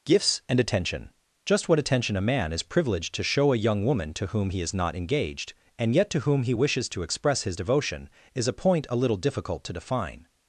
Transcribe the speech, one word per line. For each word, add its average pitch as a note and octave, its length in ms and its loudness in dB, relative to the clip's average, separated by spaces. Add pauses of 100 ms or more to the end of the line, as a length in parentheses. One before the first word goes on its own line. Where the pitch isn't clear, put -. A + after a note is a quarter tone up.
Gifts - 460 2
and B2+ 100 4
Attention. E2 520 -2 (340)
Just G3+ 240 2
what E3 80 6
attention B2+ 400 0
a F#2 40 0
man G#2+ 300 0
is D#2+ 120 -4
privileged A2+ 500 0
to - 100 -4
show C#3+ 300 2
a A#2+ 40 2
young G#2+ 280 2
woman F#2 300 0
to G2+ 120 -4
whom G2+ 220 0
he F#2 140 -2
is E2 120 -4
not F2 220 0
engaged, F2 580 -4 (240)
and A#2 160 0
yet F#3+ 180 4
to D#3 100 0
whom C#3+ 220 2
he A#2+ 100 0
wishes B2 400 0
to G2 100 -6
express B2+ 420 -2
his F2+ 140 -4
devotion, F2+ 540 -2 (260)
is B2 140 -2
a - 40 -2
point F3+ 380 0
a B2 60 0
little A#2+ 200 2
difficult - 460 -4
to - 100 -10
define. E2 540 -6 (220)